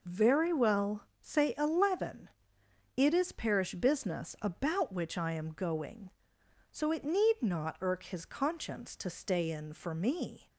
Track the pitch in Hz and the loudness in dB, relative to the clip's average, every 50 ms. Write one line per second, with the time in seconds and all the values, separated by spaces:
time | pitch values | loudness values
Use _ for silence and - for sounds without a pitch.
0 | _ 180 175 185 214 233 269 302 330 349 339 285 247 220 208 202 202 202 214 208 | _ -10 0 4 6 6 6 6 4 2 2 2 4 4 4 2 0 -2 -4 -6
1 | - _ _ _ - - - 302 294 302 - - 302 302 320 349 392 403 381 294 | -10 _ _ _ -20 -2 2 2 2 2 2 0 0 0 4 4 4 4 2 0
2 | 180 131 - - - - _ _ _ _ _ _ _ _ _ _ _ _ _ - | -2 -6 -6 -12 -18 -20 _ _ _ _ _ _ _ _ _ _ _ _ _ 2
3 | 269 294 302 359 359 - - - - 226 208 196 185 - - 175 190 262 302 269 | 4 4 4 4 0 0 -4 -4 0 2 2 2 2 0 -4 2 2 2 2 2
4 | - 180 156 - 156 - - - - 202 170 - - 302 339 392 320 - 190 180 | -2 -4 -4 -4 -8 -10 -10 -4 -4 -4 -2 -2 -2 0 0 0 0 -2 -2 -4
5 | 165 160 - 185 170 165 165 156 156 160 156 - 185 170 160 156 151 - - - | -4 -2 -4 -4 -2 -2 -2 -4 -6 -6 -6 -4 -2 -2 -2 -2 -4 -6 -10 -14
6 | 196 180 _ _ _ _ _ _ _ _ _ _ _ _ - - 302 302 320 - | -16 -16 _ _ _ _ _ _ _ _ _ _ _ _ -6 -2 0 0 0 -2
7 | - 285 330 392 427 453 440 440 262 196 175 160 151 131 - - 185 185 185 - | -2 0 2 4 4 4 4 2 0 0 0 0 -2 -4 -4 -2 0 -2 -2 -2
8 | - - - 165 - - - - 269 302 339 - - - 139 - - - - _ | -4 -8 -8 -8 -8 -12 -4 -2 -2 -2 -2 -4 -8 -8 -8 -10 -10 -14 -14 _
9 | - 185 - - - - 185 175 170 160 160 151 151 151 147 - - 175 160 160 | -8 -8 -8 -8 -2 -2 0 0 0 -2 -4 -4 -6 -10 -12 -8 -6 -6 -4 0
10 | 175 240 320 359 254 143 107 - - _ _ | 0 0 0 0 -4 -6 -8 -14 -20 _ _